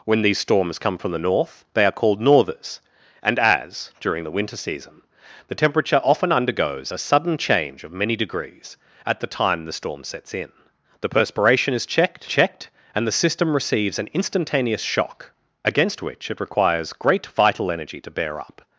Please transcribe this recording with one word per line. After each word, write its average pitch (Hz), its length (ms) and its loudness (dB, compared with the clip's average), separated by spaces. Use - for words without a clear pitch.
When 110 200 2
these 104 160 4
storms 90 400 2
come 95 180 0
from 90 140 -6
the 85 80 -4
north, 117 440 -2
they 107 100 6
are 98 60 4
called 104 280 0
"northers;" 117 600 4
and 110 160 0
as, 98 640 0
during 85 240 -2
the 78 80 -8
winter 104 260 -4
season, - 460 -10
the - 60 -10
temperature 147 500 0
often 151 280 2
undergoes 87 600 -2
a 92 80 -6
sudden 156 380 0
change 76 480 -2
of 80 80 -14
many 104 240 -2
degrees 90 640 -8
at - 140 -2
the - 60 -4
time 87 400 0
the 80 80 -8
storm 71 300 -8
sets - 300 -12
in, 87 180 -8
the - 80 -4
perspiration 120 640 2
is 117 120 -4
checked - 400 0
checked, - 440 0
and 110 100 0
the 110 140 -2
system - 320 0
receives 110 460 0
an - 160 -6
instantaneous 139 680 -2
shock, - 500 -4
against 147 360 0
which - 280 -8
it - 100 -8
requires 85 540 0
great 165 320 0
vital 104 440 2
energy 80 300 -6
to - 100 -14
bear 78 300 -6
up. - 220 -16